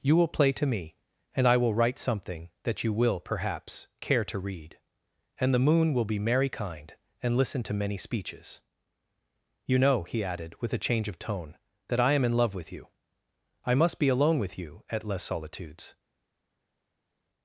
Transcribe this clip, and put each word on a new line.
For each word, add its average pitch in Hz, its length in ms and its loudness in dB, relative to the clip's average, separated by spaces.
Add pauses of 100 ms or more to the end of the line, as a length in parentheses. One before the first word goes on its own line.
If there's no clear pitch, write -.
You 143 120 4
will 170 120 4
play 139 260 2
to - 120 -2
me, 101 300 -2 (400)
and 127 120 4
I 123 100 6
will 120 180 2
write 117 240 2
something 90 500 -4 (140)
that - 200 -2
you 113 80 2
will, 107 280 2
perhaps, 92 680 -4 (120)
care 123 260 0
to - 140 -6
read. 90 400 -8 (600)
And 131 140 2
the 123 60 2
moon 160 340 4
will 123 120 0
be 104 140 -2
merry 123 300 0
kind 82 440 -8 (280)
and 120 160 0
listen 131 260 0
to - 100 -4
many 101 240 -2
speeches. - 640 -6 (1040)
You 131 120 2
know," 127 260 4
he 107 200 -4
added, 85 360 -6
with - 140 -2
a 107 60 -2
change 113 280 0
of 101 120 -8
tone, 85 360 -6 (320)
"that 120 120 0
I 127 140 4
am 135 120 2
in 117 80 2
love 120 220 2
with 87 160 -8
you. 73 160 -10 (760)
I 123 120 2
must 156 240 2
be 143 80 2
alone 139 320 4
with 98 180 -4
you 85 320 -10
at 110 140 -4
Les 98 200 -2
Solitudes." 80 680 -6 (1500)